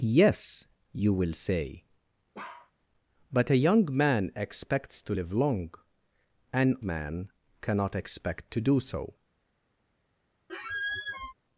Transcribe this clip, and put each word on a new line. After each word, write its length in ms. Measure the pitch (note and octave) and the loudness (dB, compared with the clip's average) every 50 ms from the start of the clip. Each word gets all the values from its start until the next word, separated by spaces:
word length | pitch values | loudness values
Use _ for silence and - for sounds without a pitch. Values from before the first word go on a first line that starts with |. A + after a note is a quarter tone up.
| A#2+ | 0
Yes, 600 | A2 A2+ D3 G3+ G3+ - - - - - - - _ _ _ _ _ - | 4 6 6 6 6 4 0 -4 -8 -8 -10 -14 _ _ _ _ _ -6
you 200 | - G2+ G#2 G2 | 0 2 2 4
will 200 | F#2 F#2 E2+ D#2 | 4 2 0 0
say; 500 | - - - F#2 E2+ D2 C2 - - _ _ _ _ _ _ _ _ _ _ _ - - - - - - _ _ _ _ _ _ _ _ _ _ _ _ _ | -2 0 0 0 0 -2 -4 -10 -16 _ _ _ _ _ _ _ _ _ _ _ -16 -16 -16 -16 -20 -20 _ _ _ _ _ _ _ _ _ _ _ _ _
but 220 | C3+ B2+ A#2+ - | 0 0 2 4
a 60 | C#3+ | 4
young 320 | B2+ C3 E3 G#3 A3+ G3 D3 | 4 6 6 6 4 4 2
man 400 | C3 C3+ D3 D3 C3 G#2+ F#2+ F2 - | 2 2 2 4 2 2 0 -2 -4
expects 680 | G#2+ G#2 - - - - _ C#3 C3+ - - - - - | -6 -6 -4 -4 -6 -4 _ -4 -4 -4 -6 -12 -10 -6
to 100 | - | -4
live 220 | G#2 F2+ F2+ E2+ | -4 -4 -2 -2
long; 420 | F#2+ A2 C#3 D3 B2 F#2+ E2+ D#2+ - - _ _ _ _ _ _ _ _ _ _ _ _ _ _ | 0 0 0 0 0 -2 -4 -8 -12 -20 _ _ _ _ _ _ _ _ _ _ _ _ _ _
an 240 | - B2+ C3 C3 - - | 0 2 4 4 2 0
man 460 | A2 F#2 E2 D#2 D2+ D2 D#2+ F2 F#2+ G2+ _ _ _ _ _ _ | -2 -4 -4 -4 -4 -6 -6 -6 -8 -10 _ _ _ _ _ _
cannot 340 | - - G#2+ G2+ G2+ G2 - | -4 -2 0 0 0 0 -2
expect 560 | G2 - - - - - F2 D#2+ - - _ | -4 -4 -4 -6 -4 -4 -6 -6 -6 -10 _
to 80 | - A#2 | -6 -2
do 200 | A2 C3 C#3 C3 | 2 2 2 2
so. 380 | - - - D2 C#2 - - _ _ _ _ _ _ _ _ _ _ _ _ _ _ _ _ _ _ _ _ _ _ _ _ _ _ _ - - - E5 G#5 G#5 G#5 G#5 G#5 G5+ G5+ G#5 C6+ C6+ C6+ C6 C6 _ _ _ _ | 2 -2 -6 -6 -8 -8 -12 _ _ _ _ _ _ _ _ _ _ _ _ _ _ _ _ _ _ _ _ _ _ _ _ _ _ _ -16 -14 -10 -8 -6 -6 -4 -4 -4 -4 -6 -6 -8 -8 -12 -12 -14 _ _ _ _